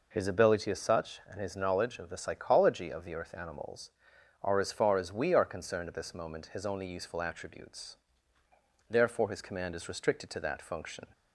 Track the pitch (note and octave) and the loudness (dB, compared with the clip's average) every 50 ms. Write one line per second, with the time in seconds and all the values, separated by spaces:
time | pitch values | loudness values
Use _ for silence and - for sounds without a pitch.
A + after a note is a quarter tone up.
0 | _ _ - G2+ F#2+ G2 F#2 G#2 A2+ A2 A2 G2+ - G#2+ F#2+ - - - A2+ - | _ _ -4 -2 -2 0 6 6 8 8 8 4 2 -4 -4 -2 2 2 2 2
1 | - - - - - - - F#2+ G#2 F2+ - G2 F#2+ F#2+ F#2+ F#2+ A2+ B2 A#2+ - | 2 -2 -14 -18 -18 -16 -8 -6 -6 -6 -4 -2 0 2 4 2 2 0 -2 -12
2 | F2+ E2 F2+ - - - E2+ - - - B2 D#3 G3 F3 A#2+ G#2+ F#2 D#2 C2 D#2 | -12 -12 -12 -8 -6 -6 -6 -6 2 6 6 8 8 6 4 2 -8 -8 -8 -8
3 | D2+ F2+ D#2+ E2 E2 - - F2 F2 E2 D2+ C#2+ - - - - - - _ _ | -8 -6 -8 -8 -8 -8 -10 -10 -10 -10 -10 -10 -12 -12 -12 -16 -16 -18 _ _
4 | _ - _ - _ _ _ _ - G2 G2+ G2 F#2+ - - - A#2 G#2 G2 F#2+ | _ -20 _ -20 _ _ _ _ 0 2 2 2 2 0 0 2 4 4 4 4
5 | F#2 F2 G2 G#2+ C#3 F3+ F3 C3 F#2+ - - F#2 E2+ - G2 F2 F2 E2 - - | 0 -2 -4 -2 0 4 4 4 4 2 -2 -10 -6 -6 -6 -6 -6 -6 -8 -8
6 | - - - F2+ E2 D#2+ D#2 D#2+ D#2+ - - G2+ F#2 G#2 G2 F#2+ F#2+ F#2 F2+ F2 | -8 -8 -8 -8 -8 -8 -8 -10 -12 -10 -10 -6 -4 -4 -4 -4 -6 -8 -8 -10
7 | - - - E2+ E2+ E2 D#2+ - - E2 - - - - - - - - - _ | -10 -8 -6 -4 -4 -4 -6 -8 -14 -14 -14 -16 -18 -16 -16 -16 -16 -16 -18 _
8 | _ _ _ _ _ _ _ _ _ _ _ _ _ _ _ _ _ _ A2+ A#2 | _ _ _ _ _ _ _ _ _ _ _ _ _ _ _ _ _ _ 4 4
9 | A#2+ A2+ - - A2+ G2+ G2+ - - - G2+ F2+ F2+ F#2 E2 E2+ - - F2+ - | 4 4 4 0 0 0 -2 -8 -8 -8 -6 -4 -4 -4 -6 -8 -8 -8 -10 0
10 | - - C3+ - - - - F#2+ E2 D#2 C#2 - - - F2 D#2+ D2+ - - - | 0 0 0 0 -8 -10 -10 -6 -4 -4 -4 -6 -6 -8 -8 -8 -8 -10 -12 -14
11 | - _ - _ _ _ | -16 _ -20 _ _ _